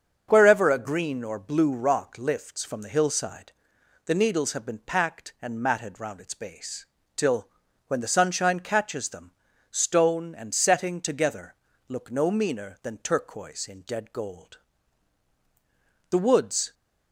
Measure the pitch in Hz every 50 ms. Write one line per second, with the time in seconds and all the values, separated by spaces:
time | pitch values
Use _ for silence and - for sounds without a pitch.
0 | _ _ _ _ _ - 214 220 208 208 208 196 196 151 135 127 113 135 147 170
1 | 170 151 135 127 117 110 110 104 98 104 147 160 160 147 131 120 117 139 139 110
2 | 92 _ - 113 123 147 139 - - - _ - - - 120 110 104 101 107 151
3 | 156 143 - - - 104 - - - - _ _ _ _ _ _ _ _ _ _
4 | _ - 160 185 214 226 190 160 143 - - 139 113 123 113 107 _ - - 185
5 | 170 160 - - _ - _ _ - 123 117 113 120 131 120 113 120 104 90 -
6 | 113 107 101 90 92 - - _ 113 95 82 - - - - - - _ _ _
7 | _ _ _ - 147 139 123 110 - _ _ _ _ _ _ _ _ _ 139 127
8 | 117 - - 180 180 180 175 - 185 180 180 180 180 - 208 214 208 - - 143
9 | 117 - - 90 85 85 _ _ _ _ _ _ _ _ - - - - - 170
10 | 165 165 165 165 170 170 165 - 113 107 - - - 190 185 175 - 180 175 175
11 | - - 147 131 156 143 120 95 87 - _ _ _ _ _ _ _ _ 127 120
12 | - - 117 135 151 175 208 220 220 180 135 104 101 98 95 _ - 120 110 104
13 | _ - 170 139 - - - 110 90 76 76 - - - 98 95 90 - 120 113
14 | 107 _ - 123 110 101 90 87 - _ - _ _ _ _ _ _ _ _ _
15 | _ _ _ _ _ _ _ _ _ _ _ _ _ _ _ _ _ _ _ _
16 | _ _ - 180 185 247 262 190 117 101 - - - - _ _ _ _ _ _
17 | _ _